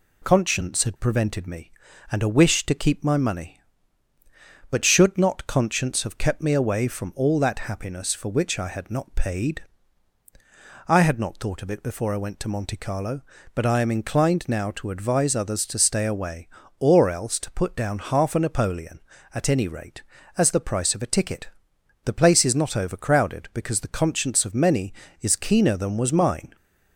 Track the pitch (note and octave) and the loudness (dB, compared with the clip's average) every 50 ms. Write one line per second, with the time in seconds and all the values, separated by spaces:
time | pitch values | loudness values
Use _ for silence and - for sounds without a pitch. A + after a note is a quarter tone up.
0 | _ _ _ _ - - F3+ G3 F#3 - - - - F2 - - - A2+ G2 _ | _ _ _ _ 2 4 4 4 4 0 -2 -2 -4 -4 -4 -2 -2 -2 -4 _
1 | - B2 A2 A#2+ A2 G#2+ - G#2 F2+ F#2+ F2 E2 D#2+ _ - _ _ - - - | -2 0 0 0 0 0 -4 -6 -8 -8 -10 -12 -14 _ -20 _ _ -20 -20 -20
2 | - - - G#2+ A2 G#2+ G#2+ C#3+ - - - - - - D3 - - D3 C#3+ - | -8 -6 -2 0 0 2 6 6 6 6 4 0 0 -2 -2 2 2 0 0 2
3 | - D3 D3 D3 C3+ A#2 F#2+ E2+ E2 E2 - _ _ _ _ _ _ _ _ _ | 0 0 2 2 2 0 -2 -4 -8 -12 -16 _ _ _ _ _ _ _ _ _
4 | _ _ _ _ _ - _ _ - - - - - - - - - - - - | _ _ _ _ _ -20 _ _ -20 -20 -20 -20 -8 -4 -4 0 2 2 6 6
5 | F#3 G3 _ - F#3 F#3 - - - - - C#3 A#2+ A2 - - C3 C3 - - | 6 6 _ 2 0 0 0 -4 -12 -2 0 0 0 0 -2 -4 -4 -4 -4 -4
6 | - A2 - _ - D3+ - - D#3+ D3+ D3 C#3 B2+ A2 G2+ G#2+ B2 B2 - - | -6 -6 -2 _ 2 2 2 0 -2 0 0 2 2 0 0 0 -2 -2 -4 -6
7 | G#2 F2+ - - C3 C#3+ D#3+ D3+ C#3 B2 G#2+ - - - G#2 - - G2 F2+ F2+ | -10 -10 -4 0 0 2 2 2 2 0 0 -4 -6 -6 -8 -8 -8 -10 -10 -8
8 | F#2 - - - - G#2 G2 C#3 F3 - - - F#2 F#2 - G2+ F#2 - A2 C3 | -6 -6 -6 -6 -6 -4 -2 -2 -2 -2 -4 -6 -6 -6 -8 -10 -8 -6 -8 -8
9 | - - - - - F#2+ F2 F#2 G#2+ D3 - - - - _ _ _ _ _ _ | -8 -2 -4 -2 -2 -2 -4 -4 -4 -4 -6 -8 -14 -18 _ _ _ _ _ _
10 | _ _ _ _ _ - _ - _ _ _ - - - - - - - D#3+ F3+ | _ _ _ _ _ -20 _ -20 _ _ _ -20 -20 -20 -20 -16 -2 2 4 4
11 | F3 D#3+ C3+ A2+ A2 F2 - - - G#2+ F#2 - - F#2 G#2 - - B2 - - | 6 4 2 0 -4 -6 -4 -6 -6 -6 -6 -6 -8 -8 -8 -8 -8 -10 -6 -4
12 | A#2 G#2+ G2+ G#2 G2+ G#2 G2 _ - G#2+ G2+ G2+ G2 - - - - - F#2+ F#2+ | -4 -2 -2 -2 -4 -6 -8 _ -6 -6 -6 -6 -6 -8 -10 -8 -8 -8 -6 -6
13 | G2 G#2+ C3 C#3+ - - - - - - _ - A2+ A#2+ A#2+ A#2+ A#2 A#2 A2+ A2 | -6 -6 -6 -8 -10 -18 -20 -20 -20 -8 _ -2 0 2 2 2 2 0 0 -2
14 | G#2+ - - D3 D#3 E3 F3 F3 - - A#2+ G#2+ G2+ G2+ G#2 - - G#2 F#2+ F#2 | -4 0 2 4 4 4 2 0 0 -2 -2 -2 -2 -4 -6 -6 -8 -8 -8 -4
15 | G2+ B2 B2+ C3+ C#3+ C#3+ C3+ A2+ G#2 G2+ A2 G#2 - - - A2 - - - G#2+ | -2 0 2 2 2 2 0 -2 -2 -2 -2 -4 -4 -6 0 0 0 2 2 0
16 | G#2+ A2 G#2+ G2 F#2+ F2 E2 E2 E2 - - - - - _ _ C3+ C#3 F3 F3+ | -2 -2 -2 -4 -6 -8 -8 -12 -16 -20 -20 -20 -20 -20 _ _ 4 6 8 8
17 | B2+ F#2 E2+ E2+ G2+ - - - - - - - F3+ F3+ - - A#2 G2+ G#2 G2+ | 6 4 0 -4 -6 -6 -8 -8 -8 -8 -2 -2 -2 -2 -2 -4 -4 -4 -4 -6
18 | - - C3+ C#3 D#3+ D3+ - D#3+ E3 D#3 - C#3 A2+ G2 F2+ E2+ E2 D#2+ - - | -4 0 2 2 2 2 2 0 0 0 0 0 0 0 -2 -6 -10 -14 -18 -20
19 | - _ - - - _ - A#2+ - - C#3 C3+ A2 E2+ D#2 D#2+ E2 F2 _ - | -20 _ -20 -20 -20 _ -10 -4 0 0 0 0 0 -2 -6 -10 -14 -16 _ -20
20 | - _ - - - - - - E3+ - - E3 - - - F#2 F2 - - G#2 | -20 _ -20 -20 -20 -10 -2 0 0 2 2 0 -2 0 -4 0 0 0 -2 -2
21 | A#2+ - - G3 F#3 - F2 - - - - - _ _ _ _ _ _ _ _ | -4 -2 -2 -2 -2 -2 -6 -10 -10 -18 -18 -20 _ _ _ _ _ _ _ _
22 | _ - A2 - D#3+ F3 F3 - - C3 A#2 C#3+ D#3 - - A#2 F#2 F2+ - - | _ -4 0 6 6 6 6 6 2 2 0 0 -2 -2 -2 -4 -4 -4 -6 -8
23 | - - D3 C#3+ A2+ F2 D#2+ D#2+ - - _ A2+ - - A2+ - - - - - | 0 2 4 4 4 0 -4 -12 -16 -10 _ -10 -6 -4 -4 -4 -4 -6 -2 -2
24 | D#3+ D#3+ C#3+ - - C3+ A2+ - - G#2 F#2 A#2+ D#3+ F3+ D#3+ G#2 F#2 G2 - - | 0 0 0 -2 -4 -2 -2 -2 -2 0 0 2 2 2 2 2 -2 -6 -12 -16
25 | - - _ _ - G#2+ - - - - G3+ A3+ A3 C#3+ G2+ F2 G2 G2 G#2 A2 | -20 -20 _ _ -2 -2 -2 -2 0 2 4 4 4 4 2 0 -2 -2 -2 -2
26 | B2+ B2 D3 F3 E3+ C3+ D#2+ E2 - - - _ _ _ _ _ _ _ _ | 0 2 2 2 2 2 0 -2 -8 -16 -20 _ _ _ _ _ _ _ _